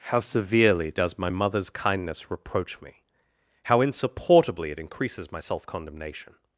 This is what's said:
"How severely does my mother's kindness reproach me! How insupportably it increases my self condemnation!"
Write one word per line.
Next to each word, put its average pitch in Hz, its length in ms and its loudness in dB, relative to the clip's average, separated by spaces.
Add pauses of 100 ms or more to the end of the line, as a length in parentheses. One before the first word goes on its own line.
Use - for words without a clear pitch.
"How 120 140 2
severely 104 720 4
does 90 260 -2
my 90 120 -2
mother's 98 420 -2
kindness 92 600 -4
reproach - 500 -6
me! - 220 -20 (600)
How 120 180 4
insupportably 131 880 2
it 76 80 -10
increases 90 520 -8
my 82 80 -8
self - 280 -6
condemnation!" 78 680 -12 (220)